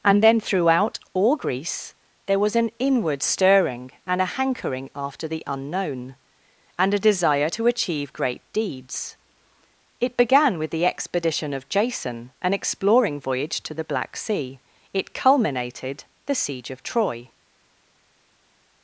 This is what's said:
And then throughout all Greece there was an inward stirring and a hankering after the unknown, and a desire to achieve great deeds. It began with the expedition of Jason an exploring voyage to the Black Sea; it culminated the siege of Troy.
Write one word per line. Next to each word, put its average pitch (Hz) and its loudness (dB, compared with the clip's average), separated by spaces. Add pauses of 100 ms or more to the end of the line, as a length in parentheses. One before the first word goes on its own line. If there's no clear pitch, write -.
And 202 4
then 226 6
throughout 175 2 (140)
all 208 4
Greece 147 -6 (320)
there 196 2
was 202 0
an 233 2
inward 208 0
stirring 165 2 (160)
and 185 0
a 185 2
hankering 175 -4
after 143 -6
the 160 -6
unknown, 139 -6 (640)
and 190 2
a 202 0
desire 170 2
to 226 -2
achieve 156 -2
great 131 -4 (120)
deeds. 151 -6 (840)
It 247 -2
began 247 4
with 156 -2
the 165 0
expedition 165 -2
of 135 -8
Jason 127 -4
an 185 0
exploring 196 2
voyage 131 -2
to 151 -8
the 156 -4
Black - -4
Sea; 135 -4 (340)
it - -4
culminated 139 0 (220)
the 277 0
siege 127 -6
of 131 -10
Troy. 123 -2 (1500)